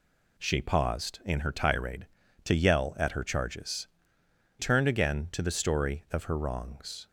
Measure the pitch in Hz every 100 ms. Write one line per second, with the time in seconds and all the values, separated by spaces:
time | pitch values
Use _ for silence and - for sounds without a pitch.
0 | _ _ _ _ - 67 - 80 64 57
1 | - - - 76 76 - 78 64 64 64
2 | - _ _ _ - 82 92 78 67 -
3 | 76 69 65 71 64 - - - - _
4 | _ _ _ _ _ _ - 127 139 113
5 | 76 73 82 - 87 - - 76 71 71
6 | _ 80 - 78 73 62 60 69 - -
7 | -